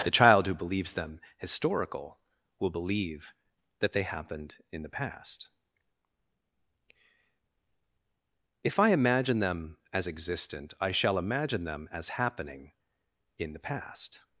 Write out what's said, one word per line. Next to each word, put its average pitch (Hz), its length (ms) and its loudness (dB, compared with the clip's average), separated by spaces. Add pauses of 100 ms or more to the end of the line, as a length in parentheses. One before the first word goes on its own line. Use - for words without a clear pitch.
The 92 80 0
child 104 360 8
who 95 80 0
believes 90 380 -2
them 80 260 -6 (180)
historical 92 800 -4 (400)
will 95 120 0
believe 87 640 -4 (460)
that 104 140 0
they 101 100 2
happened 78 540 -8 (140)
in 80 100 -8
the 76 80 -10
past. - 600 -10 (3250)
If 127 160 2
I 214 100 8
imagine 127 500 4
them 85 380 -2 (160)
as 95 140 0
existent, 80 720 -4
I 95 120 0
shall 98 260 2
imagine 110 480 -2
them 78 260 -8
as 82 180 -6
happening 71 640 -6 (640)
in 78 160 -6
the 78 60 -14
past. - 640 -10 (180)